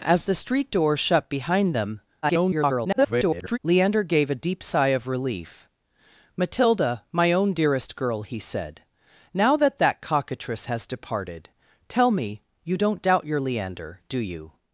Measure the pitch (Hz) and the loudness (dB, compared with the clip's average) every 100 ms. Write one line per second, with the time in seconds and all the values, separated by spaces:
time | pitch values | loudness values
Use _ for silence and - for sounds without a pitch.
0 | - 170 - 185 - 262 269 196 156 147 | 2 2 2 -4 0 -2 0 2 2 2
1 | - 165 - 139 131 190 196 131 104 107 | 2 2 2 -6 0 2 2 0 -2 -6
2 | _ _ 151 165 185 156 147 127 117 196 | _ _ 0 2 2 2 2 0 0 0
3 | 277 240 196 - - 240 165 180 190 214 | 2 2 0 -2 -4 -4 2 4 4 2
4 | 175 160 143 131 170 185 - 160 135 131 | 2 2 2 -2 -4 -6 -2 0 2 0
5 | 120 127 131 98 82 - _ _ _ _ | -2 -4 -4 -6 -10 -20 _ _ _ _
6 | _ _ _ - 180 - 233 208 135 120 | _ _ _ -6 -4 2 2 4 0 -2
7 | _ 170 170 175 202 165 151 135 - - | _ 0 2 4 2 2 2 2 -2 -6
8 | 127 110 101 110 - 107 78 78 _ _ | -4 -4 -6 -10 -6 -6 -8 -12 _ _
9 | _ _ _ 185 226 294 285 - 151 - | _ _ _ 0 2 4 2 2 0 0
10 | - 151 - 131 - 113 - 117 - 127 | -2 -2 -2 -8 -6 -8 -6 -6 -6 -12
11 | - 110 87 82 - _ _ _ _ 240 | -6 -6 -6 -12 -16 _ _ _ _ 2
12 | 247 196 107 110 _ _ 165 180 208 214 | 2 2 -2 -8 _ _ -6 0 0 0
13 | 185 185 151 151 131 120 95 87 80 90 | 2 2 0 -2 -2 -2 -4 -8 -12 -16
14 | _ 131 104 85 78 _ _ | _ -4 -4 -8 -12 _ _